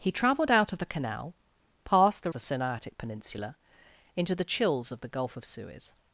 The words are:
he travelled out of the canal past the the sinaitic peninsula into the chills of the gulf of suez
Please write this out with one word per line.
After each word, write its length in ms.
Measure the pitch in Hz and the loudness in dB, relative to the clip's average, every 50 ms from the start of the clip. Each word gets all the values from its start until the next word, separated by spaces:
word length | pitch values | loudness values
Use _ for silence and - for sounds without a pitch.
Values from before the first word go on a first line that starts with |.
he 100 | - 190 | 0 -2
travelled 380 | - - 247 247 277 294 320 277 | 0 2 2 2 2 2 2 4
out 240 | 240 220 208 - - | 4 4 4 2 -2
of 60 | - | -8
the 80 | 180 | -8
canal 480 | _ - 156 131 113 107 113 123 160 - _ _ _ _ _ _ _ _ _ _ | _ -4 -4 -4 -4 -4 -6 -8 -12 -12 _ _ _ _ _ _ _ _ _ _
past 380 | - 202 185 190 208 202 - - | 4 6 8 8 6 6 0 -4
the 80 | 175 160 | -4 0
the 60 | - | 0
sinaitic 580 | - - 143 127 127 127 120 113 - - - | 2 2 2 0 0 -2 -2 -4 -8 -12 -10
peninsula 580 | - - 113 110 107 107 - - 107 104 107 147 _ _ _ _ - - - - _ _ _ _ | -8 -8 -8 -8 -8 -10 -8 -8 -6 -8 -8 -10 _ _ _ _ -20 -20 -20 -20 _ _ _ _
into 180 | 180 175 170 185 | -4 -2 -2 0
the 80 | 180 175 | -2 -2
chills 480 | - - - 240 190 147 127 120 - | -4 0 2 2 2 2 2 -2 -4
of 100 | 127 110 | -6 -6
the 80 | - 117 | -10 -8
gulf 280 | - 131 127 120 - | -4 -4 -4 -4 -6
of 80 | 123 - | -6 -6
suez 480 | - - 117 101 92 - - - - _ _ _ _ | -6 -6 -6 -8 -14 -10 -10 -12 -12 _ _ _ _